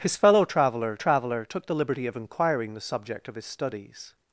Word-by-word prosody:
His 190 - 0
fellow 205 -1 +8
traveller 120 -9 +1
traveller 125 -5 0
took 185 - -9
the 170 - -2
liberty 135 -4 -2
of 120 - -6
inquiring 115 -1 -2
the 110 - -13
subject - - -7
of - - -12
his 115 - -12
studies. 105 -7 -9
130 Hz, 195 wpm, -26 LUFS, 115-160 Hz, -, fellow